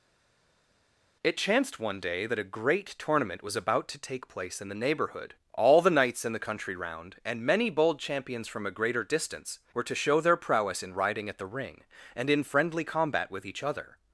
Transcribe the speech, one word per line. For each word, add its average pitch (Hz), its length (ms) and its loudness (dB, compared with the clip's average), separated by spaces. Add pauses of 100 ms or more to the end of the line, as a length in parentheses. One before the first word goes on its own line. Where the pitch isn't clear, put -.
(1200)
It 170 140 0
chanced 240 460 0
one 101 180 -4
day 90 280 -2
that 113 140 -2
a 104 60 -2
great 117 440 0 (100)
tournament 127 440 0
was 104 140 -6
about 117 320 0
to - 100 -12
take 131 300 -10
place 92 320 -8
in 98 80 -10
the 101 60 -8
neighborhood. 127 600 -2 (200)
All 135 260 8
the 175 100 6
knights 131 360 2
in 113 80 -2
the 110 120 -6
country 104 300 -6
round, 85 480 -8
and 113 160 -4
many 196 300 2
bold 156 280 2
champions 131 480 -6
from 107 200 -6
a 95 100 -4
greater 117 260 0
distance, - 580 -4 (120)
were 120 120 -4
to 135 100 -4
show 147 260 4
their 170 160 6
prowess 107 460 0
in 95 100 -8
riding 104 380 0
at - 80 -12
the 98 80 -8
ring, 110 380 -10 (300)
and 127 140 -2
in 147 140 4
friendly 156 420 0
combat 147 480 -2
with 98 140 -8
each 101 180 -10
other. 135 340 -6 (160)